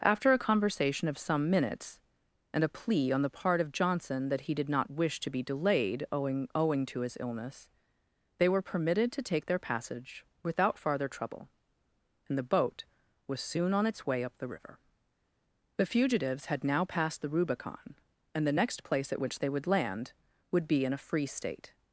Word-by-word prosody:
After 210 +6 +7
a 260 - +5
conversation 205 -10 +2
of 150 -2 -2
some 150 +1 +1
minutes, 190 - 0 0.5
and 155 - +2
a 160 - +3
plea 145 - 0
on 135 +1 +3
the 140 - +2
part 175 +5 +2
of 155 -4 -3
Johnson 170 -7 0
that 135 -1 0
he 155 - -3
did 145 -1 -1
not 140 -3 +1
wish 160 +1 -1
to - - -3
be 130 - -2
delayed 140 0 +1
owing 135 -2 -1
owing 155 -4 +2
to 125 0 -6
his 125 -1 -4
illness, 120 +1 -7 0.7
they 175 - +6
were 190 +1 +3
permitted 185 +8 +1
to 275 - -4
take 160 -10 -1
their 180 - +1
passage 120 -3 -6 0.2
without 180 +4 +2
farther 140 -2 0
trouble, 135 - -9 0.8
and 135 - 0
the 125 -2 -5
boat - - +2 0.4
was 135 -2 -3
soon 175 +4 0
on 205 +2 +4
its 225 - -3
way 130 -3 0
up 125 -1 -9
the 130 - -6
river. - - -13 1.0
The 195 - +4
fugitives 205 - +1
had 145 -2 -2
now 145 +5 +3
passed 160 -3 -1
the 150 - -3
Rubicon, 160 -4 -2 0.4
and 155 -1 +1
the 145 +4 +3
next 230 +7 +1
place 135 0 -1
at - - -2
which 130 -2 -3
they 140 - 0
would 140 +2 -3
land 130 - +1 0.4
would 175 -3 +2
be 145 -4 +3
in 130 - 0
a 140 - -6
Free 150 -4 0
State. - - -7
150 Hz, 190 wpm, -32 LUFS, 135-180 Hz, 1.0 s, After